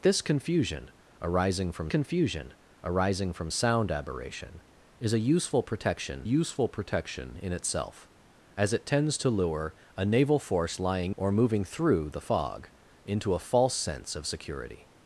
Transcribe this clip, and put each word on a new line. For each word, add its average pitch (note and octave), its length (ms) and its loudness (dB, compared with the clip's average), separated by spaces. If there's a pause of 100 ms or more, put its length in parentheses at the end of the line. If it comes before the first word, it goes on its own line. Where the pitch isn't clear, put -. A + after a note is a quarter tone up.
This F#3+ 220 4
confusion C3+ 680 0 (300)
arising F2+ 500 2
from D#2+ 200 -4
confusion C3+ 680 0 (300)
arising F#2 480 2
from E2 200 -6
sound A#2 400 2
aberration C#2 720 -8 (360)
is A2+ 140 0
a A2+ 60 4
useful C3 420 2
protection D#2+ 680 -4
useful B2 440 0
protection - 720 -6
in F#2 140 -6
itself, - 600 -6 (440)
as G2+ 180 2
it - 120 -2
tends D3 320 2
to C3+ 120 0
lure D#2+ 440 0 (240)
a G2 80 0
naval C3+ 320 4
force E2+ 400 0
lying F#2 380 0
or G2 160 0
moving G#2+ 320 4
through F#2 460 2
the D2 100 -8
fog C2+ 480 -2 (360)
into G2+ 300 0
a F2 60 -2
false B2 340 2
sense - 400 -6
of D2+ 100 -8
security. C2+ 640 -10 (160)